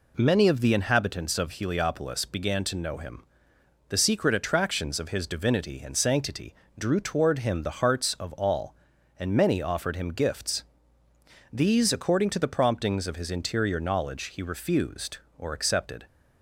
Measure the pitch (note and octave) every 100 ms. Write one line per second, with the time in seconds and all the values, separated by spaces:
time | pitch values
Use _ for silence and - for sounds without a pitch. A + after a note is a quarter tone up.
0 | _ - B2 G3 G3+ C3+ A#2 G#2+ F#2+ A#2+
1 | G#2 F#2 E2 - E2 - F#2+ F2 E2 E2
2 | C2+ B1 - G2 G2 G2 F#2 F#2 E2 D2
3 | D#2 A#1+ _ _ _ _ _ _ _ G2+
4 | - G#3+ D3+ G#2+ - D#3+ F#3+ - D2+ C#2+
5 | D#2+ G2 E2+ E2 G#2+ A#2 - C2+ C#2+ C#2
6 | B2 C#3 C#3 - A1 _ _ - G#2+ F3
7 | - D3+ D#3+ C#3+ A2+ E2+ D#2 - B2 C3
8 | - - F2+ - G2 D#2+ G1+ _ _ _
9 | _ - F#2 G#2+ F#3+ F#2+ D#2 E2+ F2+ E2+
10 | F2 F2 C#3 - - - - _ _ _
11 | _ _ _ - _ A#2+ F3+ A3+ A3 -
12 | - F3+ G#3 F3+ D3+ - B2 A2+ G#2+ G2
13 | F2+ E2 E2+ F2+ E2 A2+ G#2+ E2+ E2 F#2+
14 | C#2+ C2+ - - F2 F2 - E3 C#2 -
15 | - - _ - E2 D2+ - F#2+ - A#1+
16 | - _ _ _